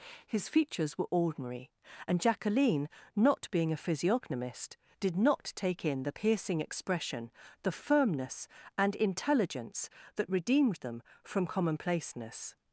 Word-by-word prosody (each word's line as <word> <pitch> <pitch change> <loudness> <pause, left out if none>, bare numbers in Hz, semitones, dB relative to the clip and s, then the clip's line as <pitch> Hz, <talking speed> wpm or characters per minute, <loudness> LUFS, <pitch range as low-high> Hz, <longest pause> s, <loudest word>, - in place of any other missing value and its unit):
His 215 -5 -2
features 170 - +1
were - - -1
ordinary; 135 -8 -1 0.4
and 175 -1 +2
Jacqueline, 215 - +3 0.3
not 265 +7 +4
being 165 -4 +2
a 160 - 0
physiognomist, 155 - -2 0.2
did 190 -4 0
not 275 +8 +3
take 180 -3 -2
in 140 -5 0
the 145 +1 -3
piercing 200 -4 +1
expression, 150 -9 -3 0.3
the 190 - +1
firmness 200 - +1 0.3
and 200 +1 +3
intelligence 190 - 0 0.3
that 210 - -1
redeemed 230 - +3
them 120 -4 -8 0.2
from 190 -3 -1
commonplaceness. 160 -9 -3
175 Hz, 125 wpm, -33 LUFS, 150-210 Hz, 0.4 s, not